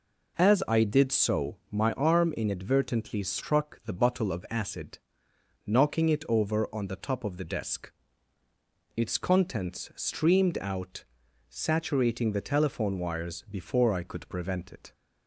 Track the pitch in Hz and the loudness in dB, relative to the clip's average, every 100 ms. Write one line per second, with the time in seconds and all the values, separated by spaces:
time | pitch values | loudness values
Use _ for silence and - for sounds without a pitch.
0 | _ _ _ - 190 202 - 113 110 127 | _ _ _ 2 4 4 2 2 4 4
1 | 135 - - 90 71 - _ 104 110 - | 4 2 2 2 0 -6 _ 0 0 2
2 | 151 170 170 - 107 95 95 135 131 117 | 2 2 2 0 -2 -2 0 0 2 -2
3 | - 107 95 - - 151 - - - 92 | -2 -4 -4 -6 0 0 0 -10 -8 2
4 | 123 - 107 87 - 113 104 87 80 - | 0 2 -2 -2 -4 -4 -4 -8 -10 -14
5 | _ _ _ _ _ _ - 113 147 - | _ _ _ _ _ _ 0 2 4 2
6 | 160 151 - 113 101 107 110 107 98 98 | 0 0 0 0 2 0 -2 -4 -6 -8
7 | - 131 104 90 85 87 - - - _ | -6 -4 -4 -6 -6 -6 -6 -8 -10 _
8 | _ _ _ _ _ _ _ _ _ - | _ _ _ _ _ _ _ _ _ -4
9 | 117 - - 185 185 107 92 - - - | -2 -2 2 2 2 -2 -4 -6 -14 -6
10 | - - 160 185 190 - 98 95 92 - | -6 0 2 4 2 0 -4 -4 -6 -12
11 | _ _ _ _ _ - - 160 - 139 | _ _ _ _ _ -6 0 0 0 2
12 | 120 117 113 101 - 143 151 - 107 95 | 2 2 0 0 0 0 0 0 -2 0
13 | 87 82 85 - - 95 - 127 120 92 | -2 -2 -4 -8 -8 -8 -2 2 4 2
14 | 85 87 - 90 87 92 90 - - _ | -2 -8 -6 -6 -2 -4 -6 -16 -20 _
15 | _ _ | _ _